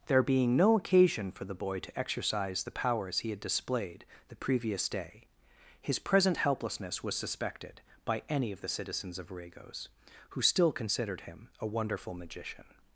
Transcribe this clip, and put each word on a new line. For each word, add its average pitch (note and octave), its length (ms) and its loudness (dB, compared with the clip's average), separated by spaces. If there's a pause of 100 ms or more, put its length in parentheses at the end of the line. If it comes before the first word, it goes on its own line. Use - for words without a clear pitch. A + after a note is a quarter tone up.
There C3 160 6
being B2+ 340 4
no G#3 180 6
occasion F3+ 560 4
for - 140 -10
the G2 80 -8
boy F#2+ 260 -4
to - 200 -8
exercise G2 640 -2
the - 80 -6
powers A2 480 -2
he A2+ 100 -2
had G#2 100 -4
displayed G#2 640 -2 (220)
the - 80 -14
previous A2+ 540 0
day, F#2 380 -6 (540)
his - 180 -2
present - 380 4
helplessness - 680 -2
was G#2 120 -4
suspected - 640 -6 (240)
by A2+ 240 0
any C3+ 220 0
of F#2+ 100 -8
the - 60 -6
citizens F#2 500 -6
of F2 120 -8
Regos, - 580 -12 (420)
who - 120 -4
still E3 300 6
considered G#2 500 -2
him E2+ 280 -14 (100)
a A2+ 60 -2
wonderful G#2+ 480 -2
magician. F2 520 -10 (300)